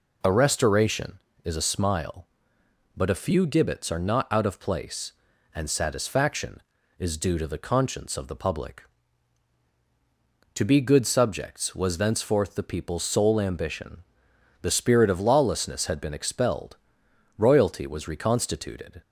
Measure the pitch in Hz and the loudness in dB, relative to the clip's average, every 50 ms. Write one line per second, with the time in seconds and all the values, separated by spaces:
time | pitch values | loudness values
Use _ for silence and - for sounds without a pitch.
0 | _ _ _ _ - 95 92 113 139 143 - - 131 110 98 104 110 104 - - | _ _ _ _ 0 2 4 4 4 4 4 4 4 4 6 4 4 2 0 -6
1 | - - - - _ _ _ _ _ 85 80 80 - - - - 98 98 101 85 | -8 -10 -14 -20 _ _ _ _ _ -6 -4 -2 -2 -4 -2 0 0 2 2 0
2 | 71 - - 90 - _ _ _ _ _ _ _ _ _ _ _ _ _ _ - | -2 -6 -10 -14 -20 _ _ _ _ _ _ _ _ _ _ _ _ _ _ -2
3 | 95 92 95 - - - - 180 190 151 123 160 139 90 76 - - - 82 82 | 0 0 0 -2 0 0 2 2 2 2 2 2 2 2 -2 -6 -6 -6 -4 -2
4 | 87 98 110 135 - - 107 110 104 101 - _ - - 92 73 - - - - | 0 0 0 0 0 0 0 0 0 0 -4 _ -4 -4 -4 -4 -4 -8 -10 -12
5 | - - _ _ _ _ _ _ _ _ _ 80 80 73 - - 82 76 73 76 | -12 -12 _ _ _ _ _ _ _ _ _ -8 -6 -6 -4 -2 -2 -4 -4 -6
6 | - - - 131 143 147 - - - 57 50 - _ _ _ _ _ _ _ _ | -10 -2 0 0 0 0 -2 -6 -8 -8 -12 -20 _ _ _ _ _ _ _ _
7 | 92 87 78 78 - 92 87 80 80 71 78 78 - - 123 131 135 123 - - | -4 -4 -4 -2 -2 -2 0 -2 -2 -6 -8 -10 -4 0 0 0 0 0 -4 -12
8 | 69 - - - 69 67 - - - 98 82 76 64 - - - - _ _ _ | -12 -10 -10 -10 -10 -10 -12 -4 -2 -2 -2 -2 -8 -10 -14 -18 -20 _ _ _
9 | _ _ _ _ _ _ _ _ _ _ _ _ _ _ _ _ _ _ _ _ | _ _ _ _ _ _ _ _ _ _ _ _ _ _ _ _ _ _ _ _
10 | _ _ _ _ _ _ _ _ _ _ _ - 110 101 139 147 127 110 143 139 | _ _ _ _ _ _ _ _ _ _ _ -4 2 4 4 2 4 6 4 4
11 | 110 - - 127 123 110 90 - - - _ - - - - 85 92 92 85 82 | 4 2 2 2 2 2 0 -8 -10 -12 _ -8 -8 -8 -4 -2 -2 -2 0 0
12 | 104 107 110 - - - 107 104 101 - - - 95 - - 87 80 - 85 85 | 0 0 0 -2 -2 0 0 0 0 -2 -4 -8 -6 -4 -6 -6 -4 -6 -6 -6
13 | - - - 107 104 107 110 110 101 95 90 80 85 76 - - - - - - | -4 -2 0 2 4 4 4 2 0 -2 -2 -4 -4 -6 -6 -10 -12 -16 -16 -20
14 | - _ _ _ _ _ _ _ _ _ _ _ - 87 - - - 127 123 117 | -20 _ _ _ _ _ _ _ _ _ _ _ -4 -2 -2 0 2 4 6 6
15 | 113 98 90 85 98 113 127 151 143 104 82 - - - - - - - 85 73 | 6 6 4 2 4 4 4 4 4 2 0 -4 -6 -8 -6 -6 -4 -4 -4 -4
16 | - 78 73 73 - - - - 123 113 82 - - - - _ _ _ _ _ | -4 -8 -8 -6 -8 -8 -2 0 0 0 0 -4 -8 -14 -20 _ _ _ _ _
17 | _ _ _ _ _ _ _ - 101 120 143 143 107 82 - - 69 69 73 76 | _ _ _ _ _ _ _ 2 4 6 6 6 4 2 0 -6 -8 -6 -6 -8
18 | - - 78 - - 110 120 120 - - - - - - 57 - - - _ 92 | -6 -8 -8 -2 0 0 2 2 0 -4 -4 -6 -6 -12 -12 -12 -16 -16 _ -20
19 | _ _ | _ _